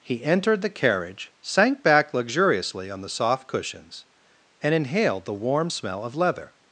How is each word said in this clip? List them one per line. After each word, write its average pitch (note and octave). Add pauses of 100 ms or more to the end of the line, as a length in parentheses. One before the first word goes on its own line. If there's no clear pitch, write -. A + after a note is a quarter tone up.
He A#2
entered F#3+
the G#3
carriage, G2 (100)
sank B3
back D3+
luxuriously A#2+
on F#2+
the F#2+
soft B2
cushions, - (540)
and D3+
inhaled D3
the G#2+
warm C3
smell G#2
of A#2+
leather. D#3+ (180)